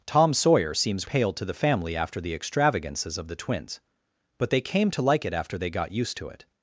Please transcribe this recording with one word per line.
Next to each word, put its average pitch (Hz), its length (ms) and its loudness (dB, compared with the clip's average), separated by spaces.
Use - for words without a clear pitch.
"Tom 156 260 6
Sawyer" 110 400 4
seems 98 360 -2
pale 117 300 0
to - 120 -8
the 92 80 -4
family 90 420 0
after 82 260 -2
the 82 120 -4
extravagances 82 840 -2
of 80 100 -10
the 82 80 -8
Twins, - 440 -8
but 123 120 -2
they 131 120 2
came 202 280 2
to 143 120 -2
like 143 240 2
it 85 80 -2
after 82 240 -4
they 90 120 -2
got 85 220 -4
used 113 240 -2
to 71 120 -10
it. - 180 -18